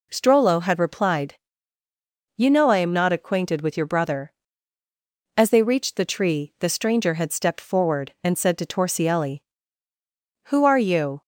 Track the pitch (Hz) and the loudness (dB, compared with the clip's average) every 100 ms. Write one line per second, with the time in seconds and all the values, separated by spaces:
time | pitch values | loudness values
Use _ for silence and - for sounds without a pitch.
0 | _ - 254 285 226 170 175 175 170 - | _ -2 4 4 4 2 0 -2 -2 -2
1 | 196 160 143 - _ _ _ _ _ _ | -2 -2 -6 -12 _ _ _ _ _ _
2 | _ _ _ - 254 285 294 196 175 175 | _ _ _ 0 2 4 4 2 0 0
3 | 180 175 - 190 180 160 156 170 151 170 | 0 -2 -2 -4 -2 -2 -4 -4 -2 -2
4 | 165 139 139 _ _ _ _ _ _ _ | -2 -6 -8 _ _ _ _ _ _ _
5 | _ _ _ - 220 226 220 165 - - | _ _ _ 0 4 4 4 0 -2 -6
6 | 185 - 185 151 147 _ 175 - 220 233 | -6 -2 -2 -2 -6 _ -6 -2 0 0
7 | 180 160 160 - 175 - - 185 170 147 | 0 -2 -4 -2 -4 -4 -4 0 0 -2
8 | 135 _ 175 175 185 170 170 - 180 - | -6 _ -4 0 -2 -2 -6 -4 -4 -2
9 | 165 170 143 147 _ _ _ _ _ _ | -2 0 -4 -8 _ _ _ _ _ _
10 | _ _ _ _ - 285 285 269 202 170 | _ _ _ _ -4 0 2 2 2 0
11 | 143 143 | -2 -6